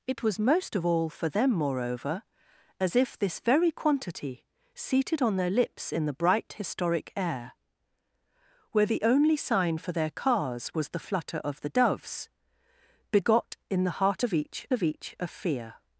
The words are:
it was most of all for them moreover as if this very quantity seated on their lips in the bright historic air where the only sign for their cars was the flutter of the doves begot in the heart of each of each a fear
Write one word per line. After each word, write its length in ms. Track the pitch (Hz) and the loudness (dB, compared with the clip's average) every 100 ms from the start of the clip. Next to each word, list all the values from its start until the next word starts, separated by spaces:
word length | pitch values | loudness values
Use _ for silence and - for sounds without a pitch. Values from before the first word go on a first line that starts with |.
| - | -4
it 160 | 262 | -2
was 160 | 220 202 | 0 0
most 360 | 214 349 - | 2 2 0
of 100 | 190 | -2
all 240 | 175 170 160 | 2 0 0
for 200 | - 160 | -2 -2
them 220 | 196 262 | 0 2
moreover 720 | 190 147 131 123 123 143 185 _ _ _ _ _ _ | 2 0 0 -2 -4 -4 -6 _ _ _ _ _ _
as 160 | 185 | 0
if 220 | 247 262 - | 2 0 -2
this 220 | 190 - | -4 -2
very 320 | - 294 339 | 2 4 2
quantity 760 | - 302 277 - - 143 123 _ _ _ | 2 0 0 -2 -8 -10 -10 _ _ _
seated 480 | - - 262 - 330 | -14 0 0 0 0
on 140 | 240 | 2
their 140 | 190 180 | 2 0
lips 440 | 208 233 - - | 0 0 -4 -6
in 120 | 170 | -2
the 80 | 151 | -2
bright 400 | 131 170 214 - - | 0 2 2 -2 -10
historic 560 | 190 - 175 170 - | -10 -4 -2 -2 -4
air 380 | - 180 131 120 _ _ _ _ _ _ _ _ _ _ _ _ | -4 -4 -4 -8 _ _ _ _ _ _ _ _ _ _ _ _
where 140 | 214 | 0
the 160 | 202 220 | 2 2
only 320 | 226 269 311 | 4 4 4
sign 420 | 311 - 208 170 160 | 2 2 2 2 0
for 140 | - | -4
their 180 | 170 156 | -2 -4
cars 640 | - 269 226 143 120 - | 0 0 2 0 -4 -6
was 160 | 165 151 | -4 -4
the 100 | 165 | -6
flutter 380 | - 185 - 170 | -4 -4 -4 -6
of 220 | 147 139 | -6 -6
the 80 | 147 | -2
doves 600 | 254 240 123 - - - _ _ _ _ _ _ _ _ | 2 2 0 -6 -14 -14 _ _ _ _ _ _ _ _
begot 460 | 202 180 226 - - _ | 0 4 2 0 -20 _
in 140 | 185 | 0
the 80 | 180 - | 0 2
heart 220 | 196 190 | 0 0
of 120 | 233 | 0
each 340 | 160 151 - - | 0 -2 -10 -4
of 120 | 240 | 0
each 340 | 160 - - - | 0 -2 -14 -8
a 80 | 170 | -8
fear 500 | - 185 131 113 - _ | -4 -4 -2 -6 -14 _